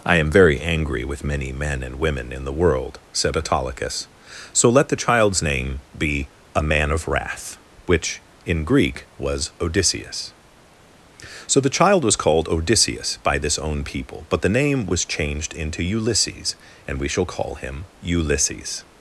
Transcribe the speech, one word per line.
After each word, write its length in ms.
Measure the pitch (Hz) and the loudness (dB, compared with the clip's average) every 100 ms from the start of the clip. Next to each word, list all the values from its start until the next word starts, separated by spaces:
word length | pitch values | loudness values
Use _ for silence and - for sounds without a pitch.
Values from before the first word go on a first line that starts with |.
"I 100 | - | 4
am 160 | 87 78 | 2 6
very 280 | 98 90 71 | 8 8 6
angry 460 | 82 80 73 64 | 0 -2 -2 -4
with 180 | 65 71 | -4 -6
many 280 | 71 71 65 | -4 -4 -6
men 320 | 65 73 67 | -6 -6 -6
and 160 | 64 64 | -8 -2
women 320 | 78 65 60 | -2 -2 -8
in 120 | 65 | -8
the 160 | 67 71 | -6 2
world," 420 | 87 65 65 - - | 2 2 -4 -12 -10
said 240 | - 82 78 | -4 -2 -2
Autolycus, 720 | - 73 65 62 60 - - - - - - | 0 -2 -2 -6 -8 -8 -12 -20 -20 -20 -4
"so 180 | - 123 | 4 6
let 200 | 123 147 | 6 4
the 60 | |
child's 480 | - - 120 107 92 | 0 2 4 4 2
name 400 | 78 69 64 65 - | 0 -2 -2 -6 -10
be 340 | - 80 71 65 - - | -4 -2 -2 -4 -12 -4
A 80 | - | -2
Man 260 | 78 76 73 | 2 2 2
of 180 | 80 69 | 0 0
Wrath," 520 | 69 - - - - - - | -2 -2 -10 -12 -16 -20 -16
which, 380 | - 87 - - - - | 2 2 2 -8 -16 -12
in 200 | - 82 | -4 -2
Greek, 440 | 78 135 71 62 - - | 2 2 2 -2 -16 -8
was 320 | 69 69 71 - | -6 -4 -6 -4
Odysseus. 720 | 85 95 85 - - - - - - - - - - - - - - - - | -2 2 0 -2 -10 -10 -12 -16 -20 -20 -20 -20 -20 -20 -20 -20 -18 -16 0
So 140 | 139 | 2
the 120 | 135 | 2
child 320 | - 175 196 | 4 4 6
was 120 | 113 - | 4 2
called 320 | - 80 80 | 4 2 2
Odysseus 720 | 85 80 90 - 57 - - | 0 2 2 2 -2 -8 -4
by 160 | - 73 | -2 0
this 180 | 71 - | -2 -2
own 280 | 76 73 | -2 -4
people, 420 | 69 - - - - | -4 -8 -8 -14 -4
but 140 | 87 | 0
the 60 | 92 | 2
name 360 | 117 143 135 | 2 2 0
was 200 | 90 87 | -2 -2
changed 500 | - - 73 73 76 | -2 -4 -4 -4 -8
into 280 | - 76 78 | -6 -8 -4
Ulysses, 720 | 87 110 110 104 - - - - - - - | -2 0 0 0 -2 -4 -10 -10 -20 -16 -8
and 100 | 67 | -4
we 80 | 69 | -2
shall 200 | - 87 | -2 -2
call 280 | - - | -4 -6
him 320 | - 65 69 95 - | -6 -10 -10 -14 -12
Ulysses. 840 | 85 85 76 71 - 50 - - - - | -2 -2 0 0 -2 -4 -10 -12 -14 -20